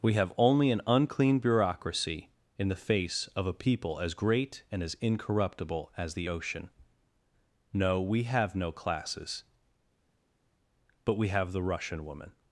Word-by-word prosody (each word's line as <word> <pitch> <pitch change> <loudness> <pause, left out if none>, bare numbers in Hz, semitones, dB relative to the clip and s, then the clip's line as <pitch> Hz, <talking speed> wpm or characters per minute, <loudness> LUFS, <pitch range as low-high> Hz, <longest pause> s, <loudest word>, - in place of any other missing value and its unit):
We 110 -1 +4
have 95 -4 +2
only 135 +3 +6
an 110 -4 0
unclean 135 +2 +5
bureaucracy 105 -9 +1 0.3
in 100 0 0
the 95 -1 -4
face 95 -6 +1
of 95 - -1
a 95 - -1
people 100 -9 -1
as 85 -2 -3
great 120 +8 0
and 100 -3 -4
as 80 0 -4
incorruptible 105 -8 -2
as 85 -2 -5
the 90 +1 -4
ocean. 85 -3 -5 1.0
No, 95 -1 +2
we 110 +5 +1
have 115 -6 +1
no 85 -3 -2
classes. - - -5 1.6
But 115 - +2
we 110 0 0
have 95 -2 0
the 95 -1 -2
Russian 85 -3 -3
woman. 75 -1 -13
100 Hz, 150 wpm, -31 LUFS, 90-115 Hz, 1.6 s, only